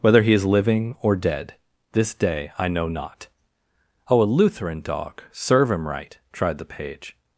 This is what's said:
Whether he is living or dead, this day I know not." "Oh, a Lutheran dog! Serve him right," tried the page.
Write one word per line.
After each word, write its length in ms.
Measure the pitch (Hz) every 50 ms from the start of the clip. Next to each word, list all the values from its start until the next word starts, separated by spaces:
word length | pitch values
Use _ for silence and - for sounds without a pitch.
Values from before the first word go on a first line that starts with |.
Whether 220 | - 110 110 117 104
he 100 | 113 110
is 120 | 101 98
living 500 | 95 98 104 101 113 110 110 110 113 123 _
or 140 | - 107 101
dead, 400 | 95 92 87 73 71 73 - - _ _ _ _ _ _ _ -
this 200 | 110 110 - -
day 380 | _ - 90 82 76 73 76 -
I 100 | - 92
know 200 | 90 87 85 82
not." 400 | 80 82 78 69 76 - _ - _ _ _ _ _ _ _ _ _ _ _ _ _ _ _ _ -
"Oh, 120 | 127 120
a 40 | 107
Lutheran 560 | 104 120 160 208 202 - - 101 85 80 80
dog! 400 | 73 - 76 76 78 78 - - - -
Serve 400 | _ - - - 127 131 139 120
him 160 | 104 82 80
right," 300 | 76 69 69 73 _ - _ _ _
tried 260 | - - 98 87 78
the 80 | 71 67
page. 520 | _ - - 76 71 71 - - - _ _ _ _ _